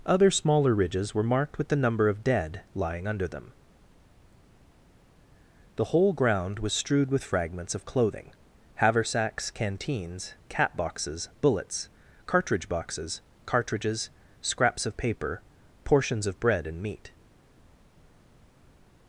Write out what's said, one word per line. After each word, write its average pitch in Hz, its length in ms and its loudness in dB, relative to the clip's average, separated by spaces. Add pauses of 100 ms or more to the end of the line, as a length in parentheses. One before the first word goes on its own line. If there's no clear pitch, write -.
Other 185 260 6
smaller 151 420 4
ridges 95 400 2
were 107 100 2
marked 127 340 0
with 151 120 -4
the 151 60 2
number 117 340 4
of 104 140 -2
dead 98 400 0 (100)
lying 85 340 -4
under 101 200 -2
them. 65 260 -12 (2250)
The 113 100 0
whole 185 280 2
ground 104 460 0
was 107 140 -2
strewed 143 380 2
with 135 120 0
fragments 87 520 -4
of 101 100 -8
clothing, - 480 -2 (420)
haversacks, 110 760 0
canteens, 98 840 -6 (160)
cap - 260 0
boxes, 80 540 -6 (100)
bullets, - 500 0 (360)
cartridge 120 420 0
boxes, 82 540 -8 (240)
cartridges, 113 640 -2 (320)
scraps - 440 0
of 110 120 -4
paper, 87 460 -4 (400)
portions 131 420 2
of 95 140 -4
bread 101 260 2
and 82 160 -8
meat. 101 320 -10 (2000)